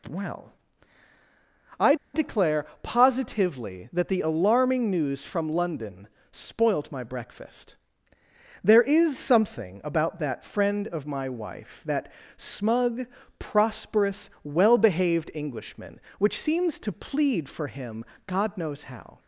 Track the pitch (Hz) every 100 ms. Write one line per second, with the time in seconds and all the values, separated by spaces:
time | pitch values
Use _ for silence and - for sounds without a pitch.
0 | - 170 190 95 - _ _ _ _ _
1 | _ _ _ _ _ _ _ - 214 320
2 | _ - 311 226 165 151 - - - 240
3 | 262 247 214 - 185 135 107 92 98 170
4 | 175 185 160 160 196 240 254 254 226 180
5 | 143 139 - 175 156 165 175 147 107 92
6 | 101 _ _ - - - 233 170 - 135
7 | 123 127 117 - - - - _ _ _
8 | _ _ _ _ - - 180 226 254 311
9 | 339 262 - 233 214 - 92 98 151 151
10 | 160 151 147 123 - - 202 202 202 165
11 | 139 139 135 120 104 104 104 - 147 143
12 | - - - - - - 208 240 247 233
13 | 247 - - _ - 208 220 - - 220
14 | 202 196 - - 147 147 208 240 208 165
15 | 180 170 151 151 147 120 - - 92 -
16 | - - 202 - - 330 359 - - -
17 | - 277 294 214 139 - 143 110 123 110
18 | 117 - - 180 214 185 160 143 - 120
19 | - -